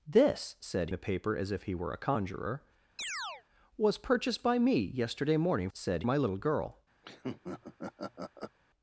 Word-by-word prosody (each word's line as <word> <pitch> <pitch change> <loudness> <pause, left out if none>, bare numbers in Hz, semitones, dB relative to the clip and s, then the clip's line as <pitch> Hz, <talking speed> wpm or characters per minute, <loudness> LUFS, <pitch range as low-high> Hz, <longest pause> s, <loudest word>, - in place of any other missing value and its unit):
"This," - - +5
said - - -2
the - - -2
paper 105 +4 -1
as 100 +1 -3
if 95 - -3
he 100 - -4
were 90 0 -4
a - - -6
conjurer, 100 -9 -2 1.1
"was 210 -2 +4
purchased 250 -3 +1
by 245 0 +4
me 245 0 +6
yesterday 130 +5 +1
morning 155 - +2
said 90 -1 -2
my 125 +4 +3
little 125 -10 +2
girl. - - -1
120 Hz, 135 wpm, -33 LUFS, -, 1.1 s, me